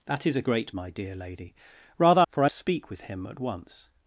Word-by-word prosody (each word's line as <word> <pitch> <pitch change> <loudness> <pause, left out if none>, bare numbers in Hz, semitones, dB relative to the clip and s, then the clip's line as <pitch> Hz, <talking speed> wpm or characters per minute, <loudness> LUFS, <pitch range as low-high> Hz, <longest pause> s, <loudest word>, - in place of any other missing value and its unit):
"That 140 0 -4
is 160 -4 +1
a 135 - 0
great 115 -4 -2
my 90 -1 -9
dear 95 +1 -10
lady, 90 -1 -13 0.4
rather 175 +1 +8
"for 140 - +1
I - - +7
speak 180 -4 -4
with 100 -3 -14
him 95 -1 -10
at - - -15
once." 120 -9 -9
110 Hz, 220 wpm, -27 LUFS, 95-140 Hz, 0.4 s, rather